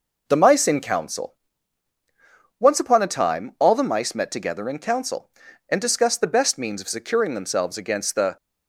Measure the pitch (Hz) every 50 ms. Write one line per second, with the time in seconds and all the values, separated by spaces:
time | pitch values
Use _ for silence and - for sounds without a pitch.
0 | _ _ _ _ _ _ 143 151 180 247 294 277 - - 151 135 - - 101 87
1 | 80 - - - - - _ _ _ _ _ _ _ _ _ _ _ _ _ _
2 | _ _ _ _ _ _ _ _ _ _ _ _ 214 277 294 - 294 - 240 226
3 | 202 180 - 143 98 85 80 82 101 131 _ _ 143 170 226 254 277 185 113 107
4 | 120 - - 110 95 - - 127 90 92 85 98 104 123 139 151 - 220 233 262
5 | 262 - - - _ _ _ _ - - - _ _ _ - 196 233 240 - -
6 | 233 233 - - - 165 143 240 277 - - - 127 110 104 92 95 - - 113
7 | - - 226 233 226 175 127 101 92 - - 98 90 87 - 110 92 104 107 101
8 | 101 - - 107 98 95 90 _ _ _ _ _ _